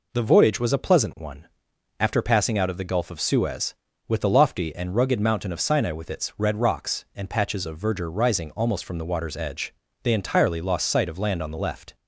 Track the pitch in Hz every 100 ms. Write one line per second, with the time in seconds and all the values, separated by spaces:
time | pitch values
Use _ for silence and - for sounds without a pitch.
0 | _ 120 113 180 127 - 120 131 - 180
1 | 101 - 78 69 - _ _ _ _ _
2 | 107 127 - 113 113 107 92 90 92 90
3 | - 82 - 135 80 64 - - _ _
4 | - 110 101 120 147 - 82 82 90 98
5 | 127 117 110 107 98 85 - 151 101 80
6 | 80 78 - - 107 104 117 78 - -
7 | - - 98 - 104 98 82 80 107 95
8 | 85 87 123 104 78 - 120 98 - 87
9 | 82 85 82 76 78 71 - _ _ _
10 | 123 110 - 185 117 85 90 90 - 135
11 | 85 82 104 90 78 80 92 67 - _